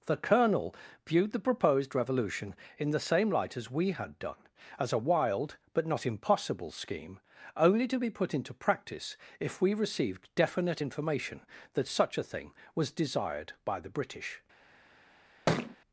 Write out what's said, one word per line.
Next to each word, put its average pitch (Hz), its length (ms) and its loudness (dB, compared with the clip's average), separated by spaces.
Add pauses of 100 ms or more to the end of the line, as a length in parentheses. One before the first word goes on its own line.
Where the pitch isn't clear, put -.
The 151 120 0
colonel 196 580 4 (300)
viewed 180 260 2
the 226 80 -2
proposed 151 540 2
revolution 117 600 0 (220)
in 147 140 0
the 151 80 0
same 196 300 2
light 117 280 0
as 117 120 -8
we 170 220 0
had 101 260 -8
done, - 300 -8 (320)
as 127 140 0
a 123 40 2
wild 131 600 0 (160)
but 165 120 2
not 156 200 -2
impossible 110 640 0
scheme, 85 480 -10 (380)
only 208 320 6
to 254 100 0
be 233 100 0
put - 240 -2
into 131 200 -4
practice - 640 -2 (220)
if - 220 -4
we 190 120 4
received 151 640 -2
definite 170 480 2
information 147 680 -4 (260)
that 135 140 0
such - 320 2
a 143 40 -2
thing 78 300 -8 (220)
was 156 180 0
desired 98 600 -2 (100)
by 95 160 -2
the 90 100 -12
British. - 520 -8 (1500)